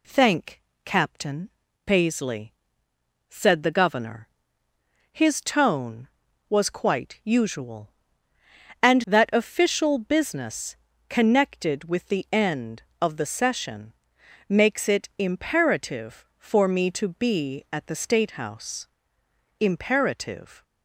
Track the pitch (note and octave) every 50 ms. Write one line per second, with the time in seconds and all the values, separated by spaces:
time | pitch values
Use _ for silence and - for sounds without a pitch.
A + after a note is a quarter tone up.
0 | _ - - - C4 A3+ F3 D3 _ - - _ _ _ _ _ _ - - F#3+
1 | D3+ - _ _ - D3 C#3 D3+ F3+ - _ _ _ _ _ _ _ - G3+ F#3
2 | E3+ E3 D#3 - C#3+ B2+ A#2 G#2 G#2+ A#2 _ _ _ _ _ _ _ _ _ _
3 | _ _ _ _ _ _ - - - G#3 F3+ D#3 D3 E3+ D#3+ F#3+ F#3 E3 - B2+
4 | A#2 A2 A2+ A2 A2 _ _ _ _ _ _ _ _ _ _ _ _ _ _ _
5 | _ _ _ - D#4 D#4 - - - - - D4 C#4+ A#3+ E3 C3+ B2 A#2 A2 A2+
6 | B2+ _ _ _ _ _ _ _ _ _ G#3 G#3 G3 - - - - G#3 D#3 B2
7 | B2+ _ - _ _ G#3+ A3+ B3 A3+ F#3 - D3+ B2+ A#2+ A2+ G#2+ G#2+ _ _ _
8 | _ _ _ _ _ _ _ _ _ _ _ - - - - _ - B3 B3+ C4
9 | A#3 F#3+ G3 G#3+ A3+ - - A#3 A3+ - - - F4 E4+ - - D#4+ D4+ C#4+ B3
10 | G#3+ _ D4 D#4+ D4 - - C#3 B2+ A2 - - - - - _ _ _ _ _
11 | _ _ - B3 A3+ A3 A#3 C4+ C#4+ _ - _ - E3 C#3+ C#3 - E3 F3 F3
12 | _ _ G3+ F#3+ - _ - A3 G#3+ F#3 D#3 C3 A#2 A2+ A2+ - _ _ _ _
13 | E3+ E3 D#3 D3+ D3+ - - - B3 B3+ A#3+ - - - A2+ G#2 G#2+ A2 _ _
14 | _ _ _ _ _ - - _ _ _ G3 G#3 G#3+ G#3+ _ - - - G3+ G3
15 | - - _ - G3+ F#3 F3+ - - - - E4 E4+ D4+ G3+ C#3+ - - D3 A#2
16 | A2+ A2+ - - _ _ _ _ _ - - G#3 G3 F#3+ F#3 F#3 F3+ F3+ - -
17 | A3 F#3 E3+ _ A#3+ A#3+ G#3+ E3+ D3 C3+ C3 C#3+ - _ - D3+ _ - D#3+ -
18 | - _ A#3+ A3 A3 - - - A#2+ G#2+ G#2 G#2+ - - - - - _ _ _
19 | _ _ _ _ _ _ _ _ _ _ _ _ A3 G3 F3 - - - B3 C#4
20 | C4+ F3+ A#2+ - - A#2 F#2+ F2+ E2+ - - - _ _ _ _